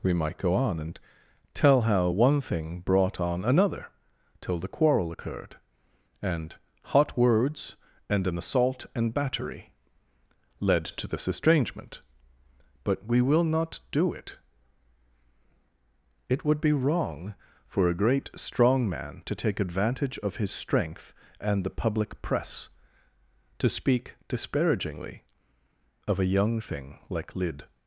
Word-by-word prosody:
We 95 - +3
might 80 0 -1
go 90 -2 +1
on 95 -7 +1
and 80 +2 -8 0.5
tell 135 -3 +6
how 100 -6 +3
one 120 +11 +4
thing 85 -6 -5
brought 95 +1 +2
on 85 +1 -1
another, 175 - +2 0.5
till 90 -2 -3
the 95 +3 -8
quarrel 150 - +3
occurred, 85 - -10 0.6
and 85 -5 -4 0.3
hot 145 0 +3
words 125 +4 +2 0.3
and 100 -2 +1
an 85 -1 -1
assault 130 +7 +1
and 115 -2 0
battery 145 0 -4 0.9
led - - +2
to - - -5
this - - -2
estrangement, 155 - +1 0.8
but 95 0 -1
we 120 +2 +3
will 150 +7 +4
not 160 0 -1
do - - +2
it. - - -13 1.9
It 130 +4 0
would 150 0 +2
be 155 - +4
wrong 130 - -1 0.3
for 90 -3 +1
a 85 - 0
great, 120 +9 +1
strong 125 -1 +3
man 85 -7 -7
to - - -3
take 105 -1 -1
advantage 105 - -1
of 100 -2 -4
his 100 -3 +2
strength 80 - -1 0.3
and 100 -2 0
the 95 - -2
public 110 0 -2
press, - - -2 0.9
to - - +3
speak 125 -3 0
disparagingly - - -1 0.8
of 100 -2 0
a 95 - +3
young 100 +4 +2
thing 70 -8 -9
like - - -5
Lyd. 85 -6 -4
105 Hz, 135 wpm, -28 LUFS, 90-130 Hz, 1.9 s, tell